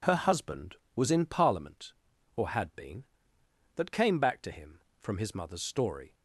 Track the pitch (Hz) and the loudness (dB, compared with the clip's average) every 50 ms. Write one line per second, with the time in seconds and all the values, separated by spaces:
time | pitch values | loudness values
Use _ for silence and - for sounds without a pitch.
0 | - - 180 165 - 190 185 160 - - 73 69 73 98 - _ _ _ _ 117 | 4 2 2 4 4 2 2 2 -2 -8 -10 -8 -10 -14 -16 _ _ _ _ 0
1 | 127 120 165 170 170 165 - - 170 143 101 85 73 73 - _ - - _ _ | 2 4 4 4 4 2 4 4 4 4 4 2 -4 -10 -14 _ -18 -18 _ _
2 | _ _ _ _ _ _ _ - 104 90 - 113 92 78 _ - - 67 80 113 | _ _ _ _ _ _ _ -4 -2 0 0 -2 -4 -4 _ -16 -14 -12 -14 -14
3 | 139 _ _ _ _ _ _ _ _ _ _ _ _ _ _ - 170 - - - | -16 _ _ _ _ _ _ _ _ _ _ _ _ _ _ -6 -6 -4 0 2
4 | 226 226 185 151 139 127 - - - 95 78 80 76 76 76 - _ _ _ _ | 2 4 4 4 2 2 0 -2 -10 -12 -10 -10 -16 -18 -20 -20 _ _ _ _
5 | - - 104 95 110 101 - 98 87 80 87 85 - - - 143 127 101 73 67 | -6 -4 -2 -2 -2 -4 -4 -8 -8 -8 -8 -8 -8 -4 -2 0 0 0 -2 -6
6 | 67 71 _ _ | -12 -18 _ _